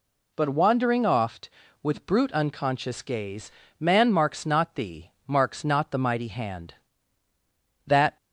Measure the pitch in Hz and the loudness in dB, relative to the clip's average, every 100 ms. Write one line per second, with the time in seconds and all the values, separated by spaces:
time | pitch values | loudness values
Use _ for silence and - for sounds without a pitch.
0 | _ _ _ - 151 143 190 240 240 240 | _ _ _ -4 -2 2 2 2 2 2
1 | 220 127 113 - - _ - _ 151 147 | 2 2 0 -6 -20 _ -20 _ -4 -4
2 | - 208 269 151 151 - 135 131 127 120 | 0 0 2 -2 -2 -2 -4 -4 -6 -10
3 | - 117 101 104 - - _ _ 165 196 | -6 -6 -6 -10 -14 -20 _ _ 2 4
4 | 240 185 151 - 156 151 165 - 101 80 | 4 4 2 -2 0 0 0 -4 -8 -8
5 | 85 _ - 139 127 - 151 143 156 131 | -16 _ -2 0 0 -2 -2 -2 0 -2
6 | 127 120 117 113 107 92 85 _ _ _ | -2 -2 -6 -6 -8 -8 -12 _ _ _
7 | _ _ _ _ _ _ _ _ - 139 | _ _ _ _ _ _ _ _ 0 2
8 | 147 _ _ | 2 _ _